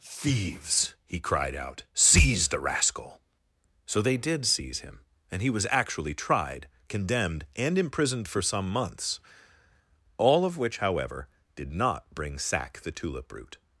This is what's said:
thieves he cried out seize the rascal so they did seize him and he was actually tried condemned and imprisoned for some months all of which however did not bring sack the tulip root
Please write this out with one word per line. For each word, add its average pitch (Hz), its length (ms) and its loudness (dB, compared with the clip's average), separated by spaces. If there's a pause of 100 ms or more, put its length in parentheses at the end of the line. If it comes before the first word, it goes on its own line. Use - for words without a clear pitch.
thieves 95 920 0 (100)
he 87 140 -6
cried 69 360 0
out 65 280 -10 (100)
seize - 540 8
the 73 120 0
rascal - 640 -2 (640)
so - 160 0
they 127 160 2
did 143 280 -2
seize - 340 -2
him - 260 -14 (240)
and 92 120 -4
he 127 80 2
was 107 200 0
actually 76 460 -2
tried 71 520 -2 (220)
condemned 95 560 -2 (100)
and 160 220 0
imprisoned 135 500 0
for 101 140 -2
some 98 280 -2
months 107 500 -4 (1000)
all 147 260 6
of 175 140 -2
which 120 220 -2
however 69 500 -2 (260)
did 69 160 -8
not 92 420 -2
bring 73 260 -8
sack - 420 -4
the 82 100 -6
tulip 71 400 -8
root - 260 -14 (240)